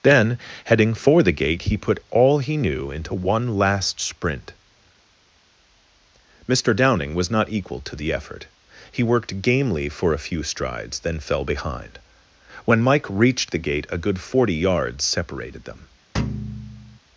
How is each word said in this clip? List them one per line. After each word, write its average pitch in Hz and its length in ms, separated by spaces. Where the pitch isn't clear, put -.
Then, 123 360
heading 110 300
for 156 260
the 95 100
gate, 73 320
he 107 140
put - 320
all 135 300
he 147 180
knew 69 320
into 78 240
one 104 440
last 98 420
sprint. - 560
Mister 123 260
Downing 98 400
was 90 160
not 110 200
equal 87 320
to - 140
the 78 160
effort. - 360
He 123 120
worked 113 380
gamely 113 480
for 82 240
a 73 120
few 82 160
strides, 62 600
then 82 180
fell 71 260
behind. 65 540
When 113 160
Mike 139 280
reached 113 420
the 78 140
gate, 76 240
a 92 80
good 92 220
forty 113 360
yards 78 480
separated 65 640
them. - 240